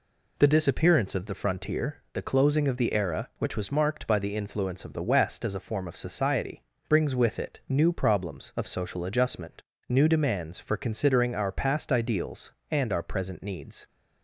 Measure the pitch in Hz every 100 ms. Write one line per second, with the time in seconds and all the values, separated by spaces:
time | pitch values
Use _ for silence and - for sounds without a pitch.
0 | _ _ _ _ 147 147 - - 170 160
1 | 98 92 104 98 101 92 - 76 123 -
2 | _ - - 131 143 151 147 123 120 107
3 | 98 80 117 _ 117 - 98 147 151 -
4 | - 107 101 104 101 107 95 90 - 85
5 | 92 135 107 - 107 95 - 104 92 -
6 | 92 - 135 131 85 - _ _ _ 156
7 | 151 127 117 - - - - 131 165 170
8 | 123 101 90 139 - - 110 - 90 90
9 | 90 117 127 - 85 - _ _ _ 127
10 | 156 156 143 98 80 87 - 107 117 110
11 | 143 127 123 101 98 - 135 151 - 123
12 | 117 101 67 92 - _ _ 151 120 90
13 | - 98 95 92 101 90 73 - - _
14 | _ _